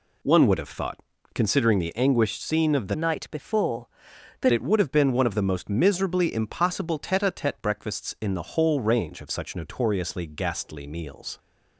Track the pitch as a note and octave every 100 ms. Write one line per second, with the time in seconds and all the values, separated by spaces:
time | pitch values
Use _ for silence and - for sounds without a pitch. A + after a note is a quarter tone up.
0 | _ _ - E3 A#2+ E2+ D2 - D2 -
1 | _ _ _ - G#2+ C#3+ A#2 G2+ E2+ -
2 | C3 A#2+ A2 - - D#3+ D#3+ C#3+ G2 D#3
3 | E3 D#3+ - D3 - G#3+ E3+ A#2 A#2+ _
4 | - - - _ B3+ A#2+ C3+ G#3 D#3 D3+
5 | C#3 B2 B2 G2+ G2 F#2 - G2+ F#3 F#3
6 | F#3+ F3+ F3 - A2 - F3+ - E3 D#3
7 | - F#3+ G3 - C#3+ - G#2 G#2 A2 -
8 | - - G#2 F#2 - - D#3+ D3 G#2+ A#2+
9 | D#2+ - - - E2 F#2 D#2+ - A#2 G2+
10 | F2 F2+ E2 D2+ F2+ E2+ - D2+ C#2+ E2
11 | D2+ C#2 - - _ _ _